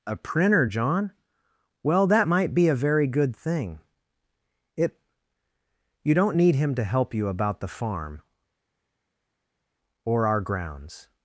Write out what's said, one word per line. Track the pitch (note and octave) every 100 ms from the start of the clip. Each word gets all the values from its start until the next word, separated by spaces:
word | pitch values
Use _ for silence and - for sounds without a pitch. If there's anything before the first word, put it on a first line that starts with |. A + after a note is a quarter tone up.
| -
"A |
printer, | G#2+ - D#3 F#3+ G3+
John? | A#2+ G#2 B2 F3 G3+ _ _ _ _ _ _ _
Well, | D3 F3+ G3
that | G#3+ E3+
might | F3+ F#3+
be | E3+ E3+
a | C3
very | D3 D3+ C#3+
good | C3 C#3 A2
thing | D#3+ E3 G2 D#2 _ _ _ _ _ _ _ _ _ -
it | E3+ _ _ _ _ _ _ _ _ _ _ _
you | D3
don't | D3+ G3+ E3
need | F3 C#3
him | D3
to | B2
help | G2+ C3 B2
you | A2 G2+
about | F#2 G#2 G2+
the | -
farm, | - A#2 F#2 D2+ D2+ _ _ _ _ _ _ _ _ _ _ _ _ _ _ _ _ _ _
or | - A#2 A2
our | G#2+
grounds. | G2 F#2+ E2 C#2+ D2 - - _